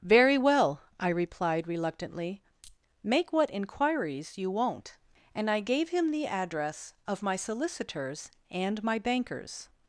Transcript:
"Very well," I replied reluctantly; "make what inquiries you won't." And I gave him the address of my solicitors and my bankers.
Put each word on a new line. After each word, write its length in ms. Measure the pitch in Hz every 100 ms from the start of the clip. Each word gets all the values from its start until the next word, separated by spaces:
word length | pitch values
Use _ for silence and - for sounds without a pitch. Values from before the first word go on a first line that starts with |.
"Very 340 | 180 226 262 277
well," 440 | 269 285 160 147 - -
I 100 | 180
replied 580 | 170 175 - 175 165 170
reluctantly; 720 | 170 160 - 170 175 175 196 _ _ - - _ _
"make 300 | 202 269 349
what 160 | 320 302
inquiries 880 | 202 196 - 285 320 165 135 151 -
you 140 | 185
won't." 440 | 196 247 - - - _ _ _ 214
And 140 | 214
I 100 | 214
gave 300 | 202 269 330
him 220 | 359 330
the 160 | 302 294
address 680 | 190 180 160 151 - - _ -
of 140 | 196
my 140 | 202 185
solicitors 960 | - 226 339 - 208 156 135 156 - _ _
and 320 | 180 190 214
my 160 | 220 226
bankers. 720 | 233 254 240 131 - - - _